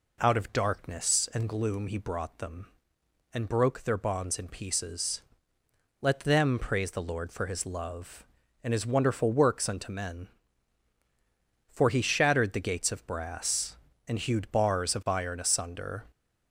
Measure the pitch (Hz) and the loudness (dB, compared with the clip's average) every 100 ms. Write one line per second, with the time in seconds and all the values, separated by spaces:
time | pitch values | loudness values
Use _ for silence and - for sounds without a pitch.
0 | _ _ 120 113 95 - 101 98 - 85 | _ _ 4 4 0 0 0 -2 -6 -4
1 | - - - 117 110 107 110 101 101 104 | 0 0 0 -2 -2 -2 -2 -2 -4 -6
2 | 101 85 80 - 82 82 98 _ _ _ | -4 -4 -6 -8 -10 -10 -16 _ _ _
3 | _ _ _ 123 110 117 127 - - 104 | _ _ _ -6 0 2 2 2 -4 -2
4 | 107 92 92 - 92 - 95 - 87 85 | 0 -2 -2 -4 -6 -10 -4 -4 -4 -6
5 | - - _ _ _ _ _ _ _ _ | -4 -4 _ _ _ _ _ _ _ _
6 | 139 135 143 147 143 123 - 101 92 - | 0 2 4 6 6 2 2 0 0 -4
7 | 85 85 82 - 95 92 92 90 85 87 | -4 -4 -6 -4 -4 -2 -4 -6 -6 -8
8 | 87 - - _ _ _ 123 113 113 135 | -12 -18 -20 _ _ _ -2 -2 2 2
9 | 131 - 117 120 139 - - 95 - 98 | 2 2 2 6 4 4 -4 -4 -6 -8
10 | 98 85 98 _ _ _ _ _ _ _ | -8 -8 -14 _ _ _ _ _ _ _
11 | _ _ _ _ _ _ _ - 127 113 | _ _ _ _ _ _ _ 2 4 4
12 | - - 147 139 107 107 95 87 - 101 | 0 4 4 4 2 0 -2 -2 -2 -4
13 | - 85 82 85 - - - - - _ | -6 -6 -6 -6 -2 -2 -4 -10 -20 _
14 | - 117 - 113 98 110 107 92 90 113 | -4 -4 0 0 2 2 4 2 0 -2
15 | 101 92 90 87 90 - 87 90 98 98 | -2 -2 -2 -4 0 0 -2 -8 -8 -10
16 | - _ _ _ _ | -12 _ _ _ _